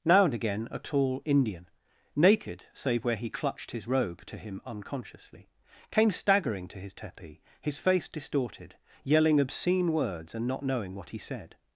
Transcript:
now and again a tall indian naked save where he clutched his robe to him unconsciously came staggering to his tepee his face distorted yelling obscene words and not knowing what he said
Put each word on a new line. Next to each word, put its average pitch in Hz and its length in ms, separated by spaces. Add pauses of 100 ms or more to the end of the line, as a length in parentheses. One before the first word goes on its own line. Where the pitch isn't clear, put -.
now 185 220
and 139 80
again 110 380
a 131 80
tall 135 460
indian 117 440 (460)
naked 175 580
save 120 320
where 120 100
he 110 140
clutched - 420
his 107 160
robe 117 380
to - 120
him 98 280
unconsciously 110 800 (440)
came 220 180
staggering 143 600
to 98 100
his 95 140
tepee 82 480 (200)
his 143 160
face 185 300
distorted 127 680 (280)
yelling 156 360
obscene 175 540
words 95 400
and 117 140
not 131 160
knowing 113 320
what 98 160
he 107 80
said 101 360 (200)